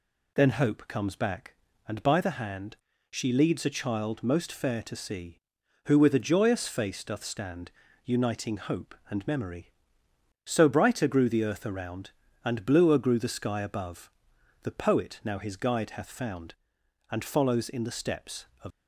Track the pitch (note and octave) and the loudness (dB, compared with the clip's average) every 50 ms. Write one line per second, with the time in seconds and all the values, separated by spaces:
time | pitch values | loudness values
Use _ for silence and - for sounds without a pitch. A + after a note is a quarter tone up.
0 | _ _ _ _ _ _ _ - C#3 C3 A2 C3+ C#3+ G#2+ - - - - - G#2+ | _ _ _ _ _ _ _ 4 4 6 6 2 0 0 0 -6 -14 -8 -6 -4
1 | G2+ G2 F#2 _ A#2+ G2+ F2+ E2+ _ - _ _ _ _ _ _ _ - A2 G#2 | -4 -4 -2 _ -4 -4 -4 -6 _ -20 _ _ _ _ _ _ _ -8 -8 0
2 | _ C#3 D3 F3 F#3 G3 C#3 C3 A#2+ G2+ G2 F#2+ G2 A2 - _ _ _ _ _ | _ 4 4 4 2 0 -4 -4 -6 -8 -8 -8 -10 -12 -14 _ _ _ _ _
3 | _ _ - - - B2+ A#2+ C3 D3+ E3 E3 C3 - C#3+ C3+ - - C3 A2+ G#2+ | _ _ -10 -4 -2 0 4 4 4 4 4 0 -2 -4 -4 -4 -4 -4 -2 -2
4 | G#2+ A2 A2+ - - A2+ C#3 E3+ F3 - - - - C3+ A#2 A2+ G#2 - A#2 - | -2 -4 -4 -2 0 0 0 0 0 -4 -8 -6 -4 -4 -4 -4 -6 -8 -12 -12
5 | - - G#2+ F#2 F2 E2+ - _ _ _ _ _ _ _ _ _ _ - D3 D3 | -8 -8 -8 -8 -8 -12 -16 _ _ _ _ _ _ _ _ _ _ 4 6 6
6 | D3+ D3 C3+ B2+ G#2+ B2+ D#3+ F#3+ G#3+ A3+ A#3+ - - - - - A2 G2 F#2 - | 6 6 6 2 2 2 2 4 4 4 2 0 -2 -6 -4 -4 -4 -4 -6 -8
7 | - - G#2+ G#2 - - - - G#2 F#2 F2 F2 F2 - _ _ _ _ _ _ | -8 -10 -10 -8 -8 -10 -10 -8 -8 -8 -8 -10 -14 -14 _ _ _ _ _ _
8 | _ - B2 B2 B2 A#2+ A2 - - A#2+ G#2+ G2+ - - C#3+ F2+ - _ - _ | _ 0 0 2 2 0 -2 -4 -4 -6 -6 -6 -4 -4 -4 -6 -6 _ -20 _
9 | _ - - G2+ - - D3+ C3+ G#2 F2+ F2 F2 F2 _ _ _ _ _ _ _ | _ -6 -6 -6 -4 -2 -4 -4 -4 -6 -10 -12 -14 _ _ _ _ _ _ _
10 | _ _ _ _ _ _ _ _ _ - - - E3 D3 B2 D3+ F#3+ B3 A#3 - | _ _ _ _ _ _ _ _ _ -4 4 6 6 8 8 6 4 4 4 2
11 | D#3+ C3 A#2 C3+ B2+ A#2 A#2 A2 A2 G#2+ G2+ - - A#2 F#2+ F#2+ F2+ F2 F2+ F#2+ | 0 4 4 4 4 4 2 2 0 0 -4 -4 -6 -8 -6 -6 -8 -8 -10 -12
12 | F#2+ - _ _ _ _ _ _ _ A#2+ A#2+ A2+ F#2+ - C#3 E3 F3+ D#3+ D3+ C3+ | -14 -16 _ _ _ _ _ _ _ -4 -4 -2 0 4 6 6 6 6 4 4
13 | A2 B2+ B2 A#2 B2+ A#2 - - - A2+ G#2 G#2 G2+ G2+ - G#2 F#2 F2 E2+ - | 4 2 2 2 0 -4 -6 -6 -6 -6 -4 -4 -6 -6 -6 -8 -8 -8 -12 -14
14 | - _ _ _ _ _ _ _ _ _ _ _ _ - - - - A3 G3 A#2+ | -18 _ _ _ _ _ _ _ _ _ _ _ _ -8 -8 -2 0 2 2 2
15 | F2+ - - - - A2+ G2+ F#2+ G2+ A2 F#2+ - - B2 B2 A2+ G#2 - - - | 0 -4 -14 -8 -6 -6 -6 -4 -6 -10 -8 -4 -2 -2 -2 -2 -4 -6 -8 -14
16 | G2+ - - - C3 A2+ F#2+ F2 E2 E2 - _ _ _ _ _ _ _ _ _ | -14 -14 -10 -10 -8 -8 -8 -10 -12 -16 -18 _ _ _ _ _ _ _ _ _
17 | _ _ A#2 A2+ - - - D3+ C#3 B2+ A#2+ A#2 A2 - - B2 A2 A#2+ - - | _ _ -6 -6 -6 -2 0 2 2 2 2 0 -2 -4 -6 -6 -6 -6 -8 -6
18 | - B2+ F2+ - _ - - - - _ _ _ - G2+ _ _ _ | -6 -6 -6 -6 _ -16 -16 -16 -16 _ _ _ -16 -18 _ _ _